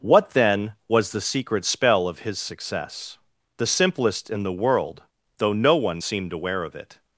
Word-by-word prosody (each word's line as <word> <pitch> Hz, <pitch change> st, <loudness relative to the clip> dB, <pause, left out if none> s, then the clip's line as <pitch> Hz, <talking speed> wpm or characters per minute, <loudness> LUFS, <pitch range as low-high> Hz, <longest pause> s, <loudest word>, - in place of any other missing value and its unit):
What, 210 Hz, -, +6 dB
then, 105 Hz, -4 st, +2 dB, 0.2 s
was 115 Hz, -3 st, +3 dB
the 105 Hz, -, -4 dB
secret 110 Hz, -4 st, -2 dB
spell 90 Hz, 0 st, +3 dB
of 85 Hz, -4 st, -9 dB
his -, -, -6 dB
success? -, -, -8 dB, 0.4 s
The 115 Hz, -, -2 dB
simplest 185 Hz, -8 st, +1 dB
in 105 Hz, -2 st, -4 dB
the 95 Hz, -2 st, -3 dB
world, 110 Hz, +9 st, -1 dB, 0.3 s
though 105 Hz, -1 st, +1 dB
no 135 Hz, +10 st, +5 dB
one 85 Hz, -, -2 dB
seemed 95 Hz, 0 st, -4 dB
aware 90 Hz, +2 st, -4 dB
of -, -, -10 dB
it. -, -, -17 dB
105 Hz, 175 wpm, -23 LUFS, 95-125 Hz, 0.4 s, What